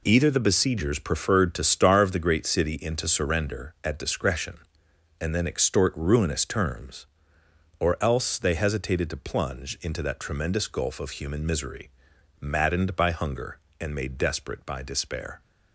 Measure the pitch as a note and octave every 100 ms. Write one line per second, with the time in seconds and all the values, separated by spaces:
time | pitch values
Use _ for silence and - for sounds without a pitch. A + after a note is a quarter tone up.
0 | - A#2+ D3 C3+ G#2 F#2 C3+ A2+ D2 C#2+
1 | - D#2+ - F#2+ F2+ - F2+ - F#2+ G2
2 | G2 F#2 E2+ D#2+ - - D#2 D2+ D#2+ D#2
3 | E2 - D2 D#2+ D2 A#1 D2+ _ D#2 D2+
4 | - - G#2 E2 - - _ _ _ _
5 | _ _ D#2+ E2+ E2+ - - A2 F#2 -
6 | E2 A#2 F2 C#2 - A2+ D#2+ A1+ A#1+ -
7 | - _ _ _ _ _ _ _ E2+ -
8 | A2 A#2+ - - F#2 D#2+ G2+ G#2+ - F2+
9 | D#2+ C#2 - A#2+ C#2+ B1+ C2+ - E2+ D2+
10 | C#2+ - - D2 D#2+ G#2 - - B1+ -
11 | D#2 - C#2 D2 D#2+ D#2 C2 - - _
12 | _ _ _ _ D2 D2+ D#2 E2+ F#2 F2+
13 | F2 E2 D#2 B1+ A#1+ - _ _ D#2 C#2+
14 | C2 C2 D#2 - - - - C2+ C2+ C2+
15 | - - - - _ _ _